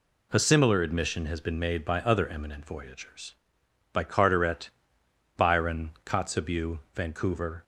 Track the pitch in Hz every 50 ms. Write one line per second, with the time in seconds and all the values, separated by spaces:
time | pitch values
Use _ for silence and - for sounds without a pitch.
0 | _ _ _ _ _ _ - 107 - - 156 151 139 117 104 92 85 76 82 85
1 | 78 - - 87 82 76 85 82 - 90 82 82 85 85 85 85 76 - 87 87
2 | - 120 113 98 85 - 87 76 73 76 73 73 73 - 82 73 67 65 65 -
3 | - - _ - - - _ _ _ _ _ _ _ _ _ _ _ _ _ 90
4 | 85 - - - 98 98 92 87 87 85 85 - - - _ _ _ _ _ _
5 | _ _ _ _ _ _ _ - 95 85 85 85 82 85 82 80 82 78 - _
6 | _ - - 98 - - - - 78 85 85 85 82 82 82 76 - _ _ -
7 | 90 82 80 - - 95 87 80 85 82 82 85 _